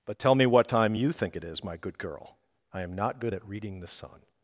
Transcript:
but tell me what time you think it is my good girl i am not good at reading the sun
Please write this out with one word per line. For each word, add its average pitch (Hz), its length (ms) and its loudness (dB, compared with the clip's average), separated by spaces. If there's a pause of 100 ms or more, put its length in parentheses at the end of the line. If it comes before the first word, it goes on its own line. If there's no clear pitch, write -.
but - 140 -10
tell 131 160 6
me 131 100 6
what 120 240 6
time 110 280 4
you 123 180 0
think - 240 -4
it 80 80 -6
is 82 200 -10
my 85 140 -8
good 87 200 -10
girl - 400 -12 (360)
i 95 80 -6
am 90 140 -8
not 120 240 -2
good 117 160 -4
at 95 140 -10
reading 101 320 -10
the 87 80 -14
sun - 380 -16 (200)